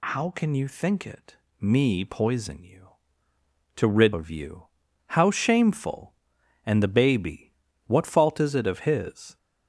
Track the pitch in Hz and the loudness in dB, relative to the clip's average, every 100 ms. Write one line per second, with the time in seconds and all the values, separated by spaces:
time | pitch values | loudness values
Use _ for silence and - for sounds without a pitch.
0 | - 135 170 - 156 139 135 - 175 202 | -6 -6 -6 -4 -2 -2 -4 -4 -2 -2
1 | 107 - - _ _ _ 101 127 139 92 | -6 -16 -20 _ _ _ 2 4 4 0
2 | 95 - 113 123 104 71 92 98 98 _ | -4 -2 -2 -2 -6 -14 -20 -20 -20 _
3 | _ _ _ _ _ _ _ - 113 104 | _ _ _ _ _ _ _ -2 0 4
4 | 110 87 80 80 73 87 - _ _ _ | 4 4 -8 -10 -10 -14 -20 _ _ _
5 | _ 165 185 - - 233 226 - - - | _ 2 2 2 0 4 2 0 -8 -10
6 | - _ _ _ _ _ - 107 101 110 | -16 _ _ _ _ _ 0 2 4 4
7 | 135 127 82 76 _ _ _ _ - 131 | 4 2 -4 -12 _ _ _ _ -2 -2
8 | - 170 151 - 151 139 107 90 151 139 | 2 2 2 0 -2 -2 -2 -4 -4 -4
9 | 90 - - _ _ _ | -6 -14 -20 _ _ _